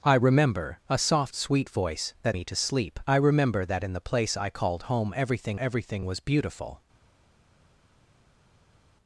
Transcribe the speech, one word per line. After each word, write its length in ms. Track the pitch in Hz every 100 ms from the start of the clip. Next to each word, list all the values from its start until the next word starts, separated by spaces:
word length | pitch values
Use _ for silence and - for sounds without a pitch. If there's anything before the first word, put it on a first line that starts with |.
I 120 | 147
remember 640 | 131 127 135 151 90 73 - -
a 80 | 135
soft, 380 | - 160 135
sweet 340 | - - 139 127
voice, 460 | 113 90 78 - -
that 120 | 120
me 140 | 92 85
to 100 | -
sleep. 420 | - 135 98 - -
I 100 | 139
remember 500 | 143 147 135 104 90
that 180 | 92
in 80 | 95
the 80 | 90
place 380 | - 123 110 -
I 100 | 101
called 360 | - 98 87
home 280 | - 120 107
everything 460 | 92 131 120 - 101
everything 480 | 131 120 - 104
was 160 | 92 92
beautiful." 640 | - 147 110 - - - _ _ _ _ _ _ _ _ _ _ _ _ _ _ _ _ _ _ _ _ _ _